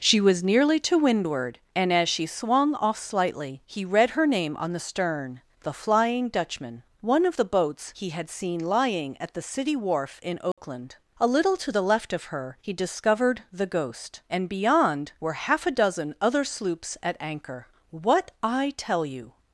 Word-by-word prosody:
She 220 - +8
was 190 -3 +5
nearly 275 +11 +5
to 350 +2 +3
windward, 165 - +1 0.2
and 180 -1 +2
as 170 -1 +4
she 170 -1 +1
swung 255 - +2
off 215 -5 0
slightly 150 - -3
he 200 -2 -7
read 215 +6 +5
her 320 +1 +2
name 175 - +1
on 165 +2 -4
the 175 - -4
stern, 150 -9 -4 0.2
the 155 -3 -7
Flying 230 +5 +2
Dutchman, 145 - -5 0.2
one 265 +10 +3
of 360 -3 +1
the 245 - +3
boats 180 -7 -1
he 195 - -8
had 170 -1 -7
seen 175 -3 -5
lying 180 - 0
at 170 - -9
the 170 - -7
city 270 - -2
wharf 175 - -2
in 175 -1 -6
Oakland. 135 -8 -7 0.2
A 235 - +5
little 340 +9 +3
to 275 - -4
the 205 -4 +1
left 215 -1 +1
of 180 0 -6
her 130 -3 -7
he 205 - -6
discovered 215 +7 +1
the 195 +2 -2
Ghost, 155 -11 -6
and 180 +1 -2
beyond 200 - +2
were 160 0 -4
half 300 +5 +2
a 355 - +2
dozen 180 - 0
other 275 +6 +3
sloops 185 - -4
at 175 0 -2
anchor. 145 -5 -9 0.2
"What 235 - +2
I 260 +5 0
tell 180 -6 -1
you?" 130 -4 -10
185 Hz, 185 wpm, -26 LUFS, 160-240 Hz, 0.2 s, She